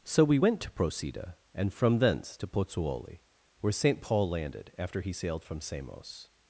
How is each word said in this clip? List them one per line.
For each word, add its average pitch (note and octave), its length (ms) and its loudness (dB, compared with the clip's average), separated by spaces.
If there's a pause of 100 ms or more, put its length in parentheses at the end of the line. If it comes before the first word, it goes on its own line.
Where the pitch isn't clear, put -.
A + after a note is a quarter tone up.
So - 200 4
we D3 160 6
went G3 240 4
to - 100 -8
Procida, D2+ 640 -4 (180)
and F#2+ 200 0
from A#2 260 4
thence G2+ 380 2
to G2+ 100 -6
Pozzuoli, D#2+ 720 -4 (400)
where G#2 120 0
Saint - 280 2
Paul G#2 280 2
landed D2+ 500 -4
after F2+ 220 -4
he F#2 120 -6
sailed E2+ 320 -6
from D#2 180 -10
Samos. - 680 -12 (220)